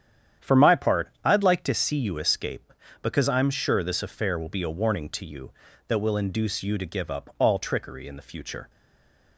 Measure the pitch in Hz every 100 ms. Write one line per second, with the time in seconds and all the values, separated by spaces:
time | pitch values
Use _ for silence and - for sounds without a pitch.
0 | _ _ _ _ - 131 151 170 - 90
1 | 85 _ 139 202 196 180 - 113 - 151
2 | 113 76 78 - 71 67 _ _ - -
3 | 110 - 139 127 139 139 - 110 85 90
4 | 98 - 104 85 80 98 85 80 110 95
5 | 76 - 82 73 65 _ - - _ 110
6 | 107 104 98 101 110 - 101 104 90 98
7 | 82 71 - - 123 98 - 120 - 131
8 | 139 139 - - - - - _ _ _
9 | _ _ _